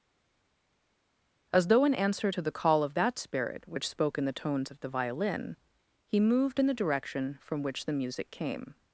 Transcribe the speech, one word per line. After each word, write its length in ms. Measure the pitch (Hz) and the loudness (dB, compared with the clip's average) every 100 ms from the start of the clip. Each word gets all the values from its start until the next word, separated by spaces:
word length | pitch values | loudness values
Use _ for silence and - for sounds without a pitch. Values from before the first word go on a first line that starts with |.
| _ _ _ _ _ _ _ _ _ _ _ _ _ _ _ | _ _ _ _ _ _ _ _ _ _ _ _ _ _ _
As 180 | 185 175 | 2 6
though 140 | 226 | 4
in 120 | 285 | 6
answer 360 | 269 196 202 202 | 4 0 0 -2
to 140 | 185 | -2
the 100 | 151 | -4
call 320 | - 165 156 | 0 4 4
of 120 | 147 | 2
that 240 | 151 214 - | 2 0 -2
spirit 480 | - 135 117 - - | -6 -2 -2 -6 -8
which 200 | 165 - | -6 -6
spoke 300 | - 151 - | 0 0 0
in 80 | |
the 80 | 135 | -4
tones 380 | 135 151 139 135 | -2 -2 -2 -4
of 80 | 139 | -8
the 100 | 131 | -6
violin, 680 | 131 123 131 202 - - - _ _ _ _ _ | -4 -4 -2 -2 -2 -6 -12 _ _ _ _ _
he 120 | 208 | 2
moved 400 | 214 247 269 262 | 4 4 2 2
in 60 | |
the 80 | 269 | 0
direction 640 | 254 180 139 - 139 131 143 | 0 0 0 -2 -4 -4 -6
from 220 | - 151 | -6 -4
which 240 | 139 131 | -2 -4
the 80 | - | -4
music 380 | 147 127 - - | -2 -2 -4 -8
came. 440 | - 147 80 - - _ | -6 -6 -4 -10 -18 _